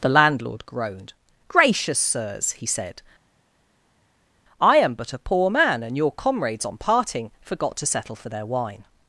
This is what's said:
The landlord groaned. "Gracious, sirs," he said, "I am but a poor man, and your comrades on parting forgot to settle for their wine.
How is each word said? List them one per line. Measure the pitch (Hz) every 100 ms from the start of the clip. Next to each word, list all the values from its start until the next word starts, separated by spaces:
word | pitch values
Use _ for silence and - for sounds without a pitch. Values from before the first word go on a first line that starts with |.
The | 131
landlord | 147 151 135 117 113
groaned. | - 123 110 95 104 _ _ _ _
"Gracious, | 370 285 202 - 143
sirs," | - 127 107 101 -
he | -
said, | 117 - 92 - _ _ _ _ _ _ _ _ _ _ _ _ _ _ _ _
"I | 185 226
am | 165
but | 120 117
a | 127
poor | - 185 185
man, | 254 311 127
and | 117 135
your | 151
comrades | - 262 262 123 110
on | 101 110
parting | - 233 233 123 113 _
forgot | - 190 147 -
to | 143
settle | 113 - -
for | 113
their | 107
wine. | 107 127 113 101 - _